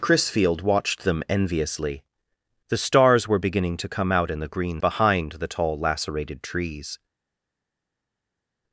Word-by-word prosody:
Chrisfield 95 Hz, -, +3 dB
watched 100 Hz, 0 st, 0 dB
them 85 Hz, -5 st, -1 dB
enviously. 80 Hz, -7 st, -2 dB, 0.7 s
The -, -, -1 dB
stars 125 Hz, -5 st, +6 dB
were 105 Hz, -2 st, +2 dB
beginning 90 Hz, -2 st, -2 dB
to -, -, -6 dB
come 95 Hz, -2 st, -3 dB
out 90 Hz, -2 st, +1 dB
in 75 Hz, -, -6 dB
the 80 Hz, -, -7 dB
green 90 Hz, -2 st, -6 dB
behind 90 Hz, -3 st, +1 dB
the -, -, -7 dB
tall 80 Hz, -3 st, -3 dB
lacerated 75 Hz, -2 st, -4 dB
trees. 80 Hz, -5 st, -7 dB
85 Hz, 130 wpm, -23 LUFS, 80-100 Hz, 0.7 s, stars